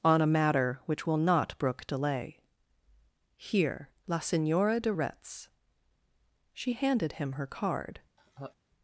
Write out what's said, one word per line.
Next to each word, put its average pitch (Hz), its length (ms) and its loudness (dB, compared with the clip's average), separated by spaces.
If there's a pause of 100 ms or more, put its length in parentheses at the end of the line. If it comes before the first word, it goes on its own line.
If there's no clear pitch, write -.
on 160 180 6
a 156 60 4
matter 151 580 2
which - 220 -2
will 160 120 2
not 160 420 2
brook 127 280 -2
delay. 139 540 -4 (960)
Here: - 540 0 (160)
la 170 140 -2
Signora 175 600 2
de 226 120 0
Retz...." - 580 -6 (1040)
She - 200 -4
handed 233 420 0
him 139 180 -4
her 139 140 -6
card. - 540 -4 (840)